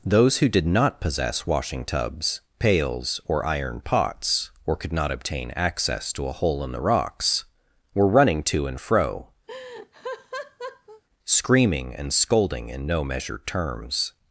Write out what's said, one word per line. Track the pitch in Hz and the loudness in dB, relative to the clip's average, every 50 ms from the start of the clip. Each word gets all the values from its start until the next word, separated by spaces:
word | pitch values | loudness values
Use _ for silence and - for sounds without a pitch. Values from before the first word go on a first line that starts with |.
| _ | _
Those | 95 101 107 120 131 - | 4 6 6 6 6 6
who | - 151 123 | 4 2 4
did | - 95 78 | 4 2 2
not | 82 87 110 135 135 - - | 4 2 4 2 2 0 -2
possess | - 82 65 65 65 58 - - - | -4 -2 -2 -2 -4 -2 -4 -4 -2
washing | - 78 69 65 - - 65 60 | 0 -2 -2 -2 -4 -8 -8 -6
tubs, | - - 67 60 58 67 76 - - - - _ _ _ | -4 -2 -2 -2 -4 -6 -4 -4 -4 -4 -4 _ _ _
pails, | _ - 110 98 82 73 64 60 62 62 - - - _ | _ 2 4 4 4 2 -2 -4 -4 -4 -4 -6 -4 _
or | - 82 73 - | -2 -2 0 0
iron | 78 78 71 69 64 58 57 - | -2 -2 -2 -4 -6 -8 -8 -4
pots, | - - 110 78 - - - - - - - - - _ - - | 0 0 0 0 0 -4 -6 -2 -2 -2 -2 -2 -6 _ -8 -2
or | - 80 | -2 -2
could | - - 73 82 | -2 -2 -4 -2
not | 82 76 71 | -2 -2 -2
obtain | 67 64 - - - 67 64 60 - | -4 -6 -6 -6 -6 -6 -6 -6 -4
access | - 90 85 - - - - 60 52 - - - | -2 -2 -2 -2 -2 -2 -2 -2 -4 -4 -8 -6
to | - 71 | -4 -4
a | 65 | -6
hole | - - - 85 73 71 71 | -4 0 0 0 0 0 -4
in | 65 | -6
the | 62 60 | -6 -2
rocks, | 67 98 117 92 - - _ _ - - - - - _ _ _ _ _ _ _ _ _ _ | 0 2 2 2 0 -2 _ _ -2 0 0 -2 -4 _ _ _ _ _ _ _ _ _ _
were | 101 101 | 4 4
running | 98 101 131 143 113 80 76 76 | 6 8 6 6 6 4 0 0
to | - - 78 71 | 0 0 0 -2
and | 67 64 64 | -2 -6 -8
fro, | - - 113 104 80 60 50 - - _ _ _ _ - 494 523 508 508 480 403 - _ _ - - 494 508 - - _ - 539 554 571 _ _ 480 539 539 _ _ - 427 440 _ _ _ _ _ | -2 0 2 2 2 0 -4 -8 -12 _ _ _ _ -18 -16 -16 -16 -16 -16 -18 -18 _ _ -12 -10 -10 -10 -10 -14 _ -12 -12 -12 -14 _ _ -14 -14 -14 _ _ -20 -20 -20 _ _ _ _ _
screaming | - - - - - 127 131 127 107 82 67 64 62 - | 0 0 2 4 4 4 4 6 4 2 -2 -6 -10 -10
and | - 71 69 | -8 -4 -2
scolding | - - - - 117 113 101 - - 60 58 57 | 0 0 2 4 4 4 4 2 -2 -6 -8 -8
in | 62 65 69 | -8 -6 -2
no | 73 85 80 73 | -2 0 0 0
measured | 67 65 65 - - 55 - _ | -2 -4 -6 -6 -8 -10 -10 _
terms. | - - 92 85 71 60 57 55 62 - - - - _ _ _ _ | -6 -4 -4 -4 -4 -6 -8 -8 -6 -4 -4 -4 -4 _ _ _ _